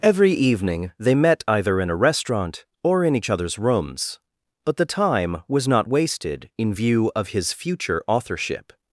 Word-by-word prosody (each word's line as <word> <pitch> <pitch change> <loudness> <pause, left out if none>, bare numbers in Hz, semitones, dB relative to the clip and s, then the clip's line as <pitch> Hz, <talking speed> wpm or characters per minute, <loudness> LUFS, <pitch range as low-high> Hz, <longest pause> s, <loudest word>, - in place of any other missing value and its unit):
Every 200 -2 +6
evening 95 - 0
they 125 +4 +3
met 160 +3 +4
either 105 -3 +2
in 90 -2 -1
a - - -1
restaurant, 100 - 0 0.2
or 180 +2 +3
in 155 -4 +3
each 115 -4 -2
other's 90 -3 -2
rooms. 105 - -1 0.5
But 155 - -1
the 175 - +3
time 90 - 0
was 140 -1 0
not 115 -4 +3
wasted 145 +5 -2
in 110 -2 -1
view 115 +2 +1
of 110 -3 -3
his 95 -5 -1
future 175 0 -3
authorship. - - -3
115 Hz, 170 wpm, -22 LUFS, 95-155 Hz, 0.5 s, Every